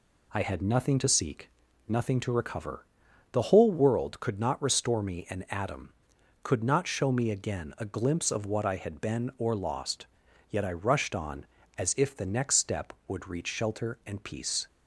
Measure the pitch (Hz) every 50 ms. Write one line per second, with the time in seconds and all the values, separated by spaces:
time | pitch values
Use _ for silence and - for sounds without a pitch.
0 | _ _ _ _ _ _ - 107 95 - 98 82 92 98 117 127 - - 139 131
1 | - 131 - - 92 76 71 - - _ _ _ _ _ _ _ _ - 107 120
2 | 117 - 131 123 - - 120 120 113 - - 82 78 71 65 - - _ _ _
3 | _ _ - _ _ _ - 123 113 - - 208 233 220 180 151 139 139 117 85
4 | 71 73 - - - - 101 98 113 123 139 - 143 131 - - - 123 117 110
5 | 101 98 90 85 - - 95 92 95 - 101 101 98 90 76 65 65 - _ _
6 | _ _ _ _ _ _ _ _ _ - 135 113 110 123 143 175 185 - - -
7 | 147 135 127 120 120 113 104 98 - 110 101 92 78 71 - - 110 104 - 110
8 | 113 135 156 165 - - 131 107 104 98 104 104 104 101 95 90 - 87 78 73
9 | - 110 110 117 120 131 - - 117 117 113 101 90 78 71 67 67 - - _
10 | - _ _ _ _ _ _ - _ _ - 101 98 92 87 85 90 117 143 147
11 | - - - 98 78 76 69 69 - _ _ _ - _ _ - 98 90 - -
12 | 139 139 - - 101 95 98 123 143 - - - - - 92 78 73 _ - _
13 | _ - 98 87 - 95 90 87 85 - - - 113 110 110 - 120 117 117 _
14 | _ - 104 95 _ - - 67 - - - - - - _ _ _